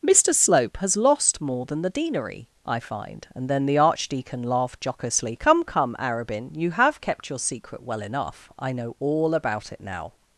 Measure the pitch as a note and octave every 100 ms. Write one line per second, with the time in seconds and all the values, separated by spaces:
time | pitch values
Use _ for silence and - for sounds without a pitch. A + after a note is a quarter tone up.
0 | D4+ G4 - D4+ - D#3 A#2 - F#3+ G3
1 | B3 C#4+ - - D3 B2+ B2+ D3 F#3 C#4
2 | E4 G3 A2 G2 A#2 _ - A#2+ - G#2+
3 | - G#2+ - - C3 C#3 C#3 C#3+ D#3 -
4 | - C3+ - B2 A#2+ B2 B2+ - C3 -
5 | B2 - A#2 A#2 D4+ E4+ E4 E3+ B2+ A2+
6 | B2+ A#2 A#2 G#2+ B2+ D3+ E3+ E3+ C4+ D4+
7 | - - - C3+ - A#2+ - A2+ A#2 A2
8 | G2+ C3+ F2 - - - C3+ B2+ A#2 -
9 | C#3 D#3 D#3+ D#3+ B2 G#2+ - - G2+ F2+
10 | D#2+ _ _